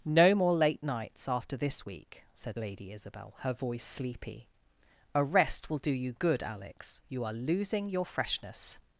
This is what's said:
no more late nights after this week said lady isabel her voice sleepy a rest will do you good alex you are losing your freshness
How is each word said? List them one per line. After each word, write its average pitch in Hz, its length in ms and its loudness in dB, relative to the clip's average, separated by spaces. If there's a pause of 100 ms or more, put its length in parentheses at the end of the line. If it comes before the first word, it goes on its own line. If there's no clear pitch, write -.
no 165 300 8
more 180 220 4
late 156 260 2
nights 123 480 -4
after 127 260 -2
this 139 320 0
week - 480 -14
said - 260 -2
lady 101 360 -8
isabel 104 460 -14
her 127 160 -4
voice 120 300 -2
sleepy 117 640 0 (640)
a 143 100 2
rest 160 460 2
will 147 80 -2
do 151 120 -2
you 127 220 -2
good 147 300 0
alex - 680 -6
you 127 160 -6
are 110 80 -4
losing 196 560 -2
your 185 160 -2
freshness - 760 0 (220)